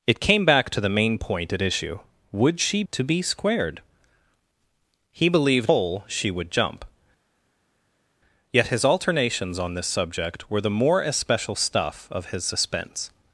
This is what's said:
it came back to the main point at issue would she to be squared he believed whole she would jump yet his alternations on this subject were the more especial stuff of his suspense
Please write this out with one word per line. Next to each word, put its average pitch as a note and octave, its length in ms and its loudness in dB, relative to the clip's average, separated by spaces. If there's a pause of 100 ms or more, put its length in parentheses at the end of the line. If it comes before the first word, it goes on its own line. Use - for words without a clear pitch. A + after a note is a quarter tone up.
it A#2 120 4
came G#3 260 4
back C#3+ 260 6
to A#2 100 -2
the G2+ 80 0
main A2 300 2
point E2+ 340 -4
at F#2 80 -2
issue F2 380 -4 (320)
would C#3+ 280 2
she G3+ 320 -2
to - 120 -4
be D#3+ 180 0
squared F3 600 -2 (1300)
he E3 160 2
believed C#3 440 4
whole G2+ 420 0
she - 220 -4
would F2 220 -4
jump - 340 -2 (1700)
yet A#2+ 160 4
his B2 180 2
alternations C3 720 0
on F2 160 -4
this F2 120 -6
subject E2+ 640 -4
were G#2 120 0
the G#2+ 80 0
more C3+ 320 2
especial - 540 -2
stuff - 540 -2
of F#2 200 -6
his F2+ 160 -6
suspense - 640 -6 (240)